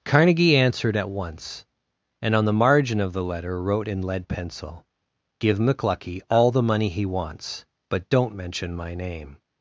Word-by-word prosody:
Carnegie 165 Hz, +2 st, +6 dB
answered 120 Hz, -4 st, +2 dB
at 105 Hz, -1 st, -2 dB
once, 95 Hz, -5 st, -9 dB, 0.6 s
and 110 Hz, 0 st, +1 dB
on 110 Hz, 0 st, +3 dB
the 105 Hz, -, +1 dB
margin 120 Hz, 0 st, +4 dB
of 95 Hz, -3 st, -2 dB
the 95 Hz, -1 st, -4 dB
letter 90 Hz, 0 st, -6 dB
wrote 100 Hz, +3 st, -1 dB
in 100 Hz, -3 st, -4 dB
lead 95 Hz, -1 st, -5 dB
pencil: 85 Hz, -2 st, -9 dB, 0.5 s
"Give 105 Hz, -3 st, +2 dB
McLuckie 110 Hz, -6 st, -1 dB
all 115 Hz, +2 st, +5 dB
the 130 Hz, 0 st, +2 dB
money 110 Hz, -2 st, +1 dB
he 100 Hz, +3 st, -4 dB
wants, 95 Hz, -4 st, -7 dB, 0.2 s
but 95 Hz, -1 st, -4 dB
don't 125 Hz, -5 st, +2 dB
mention 90 Hz, -1 st, -7 dB
my 85 Hz, 0 st, -9 dB
name." 80 Hz, -5 st, -10 dB
100 Hz, 170 wpm, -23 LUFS, 90-115 Hz, 0.6 s, Carnegie